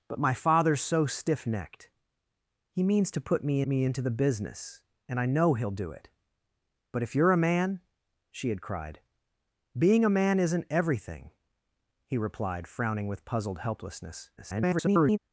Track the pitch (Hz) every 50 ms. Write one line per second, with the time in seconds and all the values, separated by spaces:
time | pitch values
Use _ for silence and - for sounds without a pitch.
0 | _ _ 117 - 147 135 120 - - 165 160 165 160 160 151 135 - - 170 160
1 | 156 131 - - - - 151 - - 120 110 101 80 - - _ - _ _ _
2 | _ _ _ _ _ _ _ _ _ _ _ _ _ _ _ 185 185 190 208 208
3 | 196 - - 151 - - 175 - - 147 143 139 139 135 139 131 131 131 123 139
4 | 123 127 117 117 139 143 123 101 104 65 58 - - - - - _ _ _ _
5 | _ - 123 123 123 127 135 156 170 170 139 110 120 104 98 95 98 82 73 -
6 | - - _ _ _ _ _ _ _ _ _ _ _ _ _ _ _ _ - 120
7 | 117 - - 135 160 185 185 170 165 165 175 175 185 190 196 180 _ _ _ _
8 | _ _ _ _ _ _ - - - 123 107 92 - - 101 85 78 78 76 -
9 | _ _ _ _ _ _ _ _ _ _ _ _ _ _ _ 123 156 185 220 226
10 | 226 214 196 196 190 196 196 190 180 160 170 175 - _ 147 165 170 165 139 101
11 | - - 80 69 67 76 _ _ _ _ _ _ _ _ _ _ _ _ _ _
12 | _ _ 135 120 107 104 - - 110 92 90 87 87 - - - 120 110 107 104
13 | 101 101 101 - _ - 123 113 101 104 92 87 - 117 110 - - 87 - -
14 | 87 87 82 - - _ _ - - - 92 107 117 180 180 170 - 185 202 170
15 | 156 139 214 208 _ _